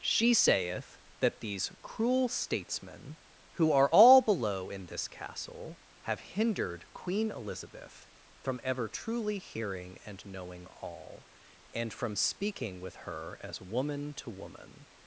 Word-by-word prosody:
She 235 +2 +5
saith 90 - +3 0.2
that - - +1
these 100 -4 -3
cruel 250 +2 +1
statesmen, 250 - -4 0.3
who 160 -3 +3
are 140 -1 +5
all 255 - +11
below 105 - 0
in 95 -2 -8
this - - -4
castle, - - -10 0.2
have 190 - -6
hindered 195 - -1
Queen 210 +4 -2
Elizabeth - - -10 0.3
from 130 -2 -4
ever 130 -3 -2
truly 215 - -3
hearing 95 - -7
and 100 -3 -12
knowing 90 -2 -11
all, - - -13 0.5
and 115 -1 -3
from 105 -3 -5
speaking 130 - -1
with 95 - -10
her - - -9
as - - -8
woman 145 +8 -4
to 130 - -9
woman. 95 -3 -14
130 Hz, 130 wpm, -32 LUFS, -, 0.5 s, all